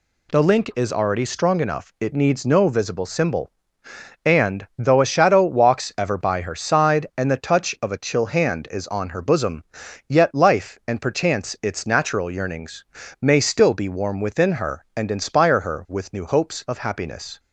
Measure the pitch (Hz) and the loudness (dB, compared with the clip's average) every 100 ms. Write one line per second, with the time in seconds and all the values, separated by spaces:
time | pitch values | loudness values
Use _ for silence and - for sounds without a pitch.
0 | _ _ _ 151 156 220 220 - 120 - | _ _ _ 2 4 4 2 -2 -2 0
1 | 104 104 127 - 175 185 117 69 - _ | 0 0 -2 0 0 0 -2 -4 -10 _
2 | 110 139 143 131 123 165 190 117 104 92 | -4 2 2 2 2 4 4 2 -2 -6
3 | 90 - 170 98 - _ _ _ - - | -6 -2 -2 -2 -6 _ _ _ -20 -20
4 | - _ 151 165 104 98 101 - 123 131 | -20 _ 2 4 2 -2 -10 -4 4 4
5 | 135 - 170 190 180 123 120 127 - - | 4 4 4 4 4 4 4 4 -4 -6
6 | 101 98 98 92 87 82 - 156 156 151 | -4 -2 -2 -2 -6 -10 0 2 2 0
7 | 147 - 135 131 - 175 - - 104 98 | -4 -4 -2 -2 0 0 0 -8 -6 -6
8 | - 123 110 170 151 85 76 101 92 101 | -4 -2 0 0 0 -2 -6 -10 -6 -6
9 | 90 95 87 160 110 78 _ - - - | -6 -6 0 0 0 -6 _ -20 -20 -20
10 | _ 147 165 135 185 113 - - - 117 | _ 4 4 4 4 4 -4 -14 -8 -4
11 | 127 - 175 117 - - 104 - 110 120 | -4 -2 -2 -2 -4 -6 -6 -4 0 0
12 | 151 107 87 90 95 82 80 - _ - | 0 -4 -4 -4 -6 -6 -12 -18 _ -20
13 | - - 135 147 - - 208 101 98 90 | -20 -2 2 4 2 4 4 4 -4 -2
14 | 101 98 104 - 185 151 82 69 _ - | -4 -2 -4 0 0 0 -6 -8 _ -6
15 | 107 101 - 147 165 120 92 78 - 95 | -4 -4 0 2 4 2 0 -8 -6 -8
16 | 92 101 82 143 165 - - 123 113 101 | -6 -10 0 0 0 -8 -10 -6 -6 -6
17 | 85 57 - - _ | -8 -10 -16 -18 _